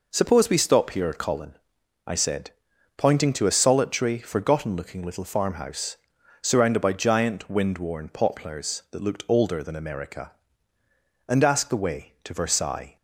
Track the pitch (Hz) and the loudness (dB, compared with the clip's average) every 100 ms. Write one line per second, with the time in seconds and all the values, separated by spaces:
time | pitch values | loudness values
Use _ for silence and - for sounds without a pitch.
0 | _ - - 240 220 165 - 127 - 98 | _ -2 6 6 6 0 4 4 4 -2
1 | 87 76 - 76 76 - _ _ _ _ | -4 -4 -4 -4 -8 -20 _ _ _ _
2 | - 85 - 71 - _ _ _ _ - | -8 -2 -2 -4 -10 _ _ _ _ 2
3 | 139 147 143 131 - - 131 135 123 - | 4 4 2 2 2 4 4 4 2 -2
4 | 123 117 - 104 101 147 120 87 82 92 | -2 -4 -4 -2 2 0 0 -6 -8 -10
5 | 87 90 87 107 98 85 69 - - - | -10 -10 -6 -4 -4 -6 -10 -8 -10 -10
6 | _ _ _ _ - 127 117 107 95 95 | _ _ _ _ 2 4 4 4 0 2
7 | 117 110 117 95 - 101 98 87 85 82 | 2 2 2 -4 -4 0 0 -2 -4 -6
8 | 80 - 113 - - 76 - - _ 92 | -10 0 0 0 -10 -8 -8 -10 _ -6
9 | 101 98 - 117 104 85 71 80 78 69 | -4 -4 0 2 2 -2 -6 -8 -8 -8
10 | 71 65 65 _ _ _ _ _ _ _ | -10 -12 -14 _ _ _ _ _ _ _
11 | _ _ - 131 143 139 - 117 95 73 | _ _ -2 2 4 2 -2 -2 -2 -4
12 | - _ - 90 85 - 76 - - _ | -10 _ -12 -6 -2 0 -2 -6 -10 _